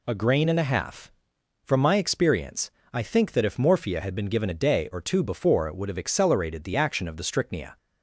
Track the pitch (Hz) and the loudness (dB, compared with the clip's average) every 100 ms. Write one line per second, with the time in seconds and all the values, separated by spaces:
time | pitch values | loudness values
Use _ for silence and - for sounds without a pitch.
0 | - 104 110 139 160 165 143 120 - - | -4 0 2 4 2 2 2 0 -2 -12
1 | - _ _ _ _ _ - 131 143 202 | -20 _ _ _ _ _ 0 2 4 2
2 | 175 - 170 104 69 - - _ _ 123 | 0 2 2 2 -2 -8 -10 _ _ -8
3 | 110 226 220 - 107 - 139 185 - 85 | 0 2 2 0 0 2 2 2 0 -4
4 | 95 92 101 110 107 82 139 113 78 90 | -4 -4 -2 -2 -2 -2 0 0 -2 -8
5 | - 190 127 87 175 107 78 90 101 90 | -2 -2 -2 0 2 2 0 -4 -6 -6
6 | - - 190 120 82 80 80 123 151 - | -4 0 2 2 0 -6 -4 -2 -2 -2
7 | 85 80 80 - - 110 69 - _ _ | -6 -6 -4 -4 -4 -8 -10 -20 _ _